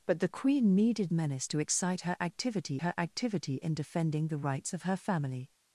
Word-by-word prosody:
But 180 -4 +1
the 185 - +3
queen 260 - +4
needed 210 -3 +3
menace 150 -6 0
to 150 - -1
excite 180 +4 +2
her 175 +1 -2
activity 175 - -2
her 175 +4 -1
activity 175 - -2
in 155 +3 -2
defending 155 0 -1
the 160 - -3
rights 140 +5 -3
of 180 -3 -6
her 190 +2 0
family. 140 -9 -3
170 Hz, 190 wpm, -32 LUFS, 150-190 Hz, -, queen